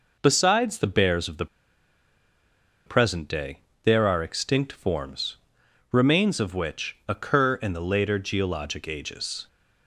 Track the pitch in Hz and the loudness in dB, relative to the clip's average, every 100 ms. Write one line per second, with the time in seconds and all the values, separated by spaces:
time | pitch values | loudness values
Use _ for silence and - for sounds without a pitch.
0 | _ _ 143 - 185 214 240 - 101 104 | _ _ 4 4 4 2 0 -2 0 2
1 | 95 85 - 78 80 _ _ _ _ _ | 2 2 -4 -8 -8 _ _ _ _ _
2 | _ _ _ _ _ _ _ _ _ - | _ _ _ _ _ _ _ _ _ 2
3 | 117 87 76 78 69 73 _ _ - 110 | 2 0 -6 -6 -6 -12 _ _ 2 4
4 | 104 87 80 - - 135 139 - 98 80 | 4 0 -2 -6 -2 -2 -2 -6 -4 -2
5 | 67 67 - - _ _ _ _ _ 123 | -6 -8 -10 -10 _ _ _ _ _ 2
6 | 135 165 208 151 98 90 78 - - - | 4 4 2 0 -4 -2 -6 -6 -12 -10
7 | - 101 - 143 131 127 104 85 87 101 | -8 -8 0 2 2 0 -4 -4 0 0
8 | 101 101 95 98 95 80 73 80 80 76 | 2 -2 -2 -2 -2 -2 -6 -8 -8 -8
9 | - - - - - _ _ _ | -10 -10 -10 -10 -14 _ _ _